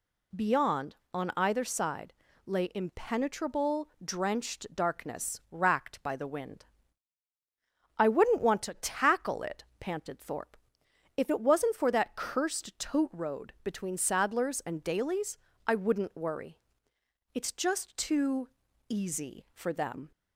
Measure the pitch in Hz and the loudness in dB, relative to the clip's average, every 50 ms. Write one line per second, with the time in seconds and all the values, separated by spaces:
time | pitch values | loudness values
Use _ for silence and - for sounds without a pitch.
0 | _ _ _ _ _ _ - 185 220 208 233 285 294 220 156 135 135 151 - _ | _ _ _ _ _ _ -6 -2 2 4 4 4 4 4 2 0 -2 -6 -12 _
1 | _ _ - 180 185 180 - - 185 196 208 247 254 - - - 190 160 143 - | _ _ -4 -2 -2 -2 0 2 2 2 2 0 -2 -2 -2 -2 -2 -2 -2 -6
2 | - - _ _ _ _ _ _ _ - 190 185 180 - - 202 185 170 _ - | -10 -14 _ _ _ _ _ _ _ -2 0 0 0 0 -2 -4 -4 -4 _ -10
3 | - - 233 226 262 285 - - 320 294 - 294 285 294 294 302 302 _ _ _ | -6 -2 0 0 0 -2 -2 -4 -6 -2 0 0 2 2 0 0 -4 _ _ _
4 | 185 160 180 180 185 196 214 240 233 - - - - - 160 - 175 170 165 - | -10 -6 -2 0 0 2 2 0 -2 -4 -10 -10 -12 -10 -2 0 0 0 0 -2
5 | - 147 - - - - - - _ _ - 165 185 185 170 135 _ - - - | -8 -10 -8 -6 -6 -6 -8 -10 _ _ -2 2 4 4 4 2 _ -10 -20 -8
6 | _ 143 139 131 143 139 139 147 135 - 107 - - _ _ _ _ _ _ _ | _ -6 -4 -4 -6 -6 -6 -6 -8 -8 -12 -18 -20 _ _ _ _ _ _ _
7 | _ _ _ _ _ _ _ _ _ _ _ _ _ _ _ _ _ _ _ - | _ _ _ _ _ _ _ _ _ _ _ _ _ _ _ _ _ _ _ 4
8 | 220 220 220 302 440 494 466 - - 233 214 196 - - 180 - - - - - | 4 6 8 6 6 6 6 4 6 4 4 4 0 -8 -10 -6 -8 -8 -2 2
9 | 262 285 349 - - - 147 - - - - - - _ _ _ - 196 170 156 | 4 4 4 2 0 -4 -4 -4 -6 -8 -8 -10 -16 _ _ _ -6 -6 -6 -6
10 | _ - 143 _ - - 147 - - _ - - _ _ _ _ _ _ _ _ | _ -10 -14 _ -10 -8 -8 -8 -8 _ -18 -20 _ _ _ _ _ _ _ _
11 | _ _ _ - 254 - - - 220 262 302 339 - 466 440 - 302 247 240 220 | _ _ _ -2 0 0 0 2 6 6 6 6 4 0 2 2 2 2 4 2
12 | 208 - _ - - - - 254 294 330 - - - - _ _ - - - 294 | 0 0 _ -8 -8 -2 0 0 0 0 -4 -6 -8 -10 _ _ -8 -2 0 0
13 | 311 269 - 170 165 151 143 - - - - _ - 196 175 - - 185 185 180 | 0 0 -2 -6 -4 -4 -4 -6 -10 -14 -18 _ -6 -6 -6 -4 -6 -4 -2 0
14 | - - 196 185 196 208 220 240 247 277 269 - - 170 170 156 - 170 165 190 | 0 2 4 4 2 2 2 0 0 0 -2 -4 -4 -4 -6 -4 -2 -2 0 0
15 | 254 302 370 403 415 - - _ _ _ _ _ _ - 226 208 185 214 226 202 | 0 0 0 -2 -2 -4 -8 _ _ _ _ _ _ 0 0 2 2 2 2 2
16 | 190 - _ 160 160 165 156 - - 165 165 _ _ _ _ _ _ _ _ _ | 0 -4 _ -4 -4 -4 -4 -4 -8 -12 -16 _ _ _ _ _ _ _ _ _
17 | _ _ _ _ _ _ _ 247 - - - - - 359 392 403 - - _ - | _ _ _ _ _ _ _ -6 -6 -6 -6 -2 0 0 0 0 -4 -10 _ -8
18 | - - 311 294 277 277 269 262 254 254 _ _ _ _ _ _ _ _ 233 202 | -2 0 2 2 2 2 0 -2 -4 -6 _ _ _ _ _ _ _ _ -4 -2
19 | 196 180 147 151 147 131 - - - _ _ - - 180 160 160 151 - - - | -2 -2 -4 -6 -6 -8 -12 -16 -20 _ _ -6 -4 -4 -2 0 -2 -2 -4 -10
20 | 143 156 _ _ _ _ _ | -12 -14 _ _ _ _ _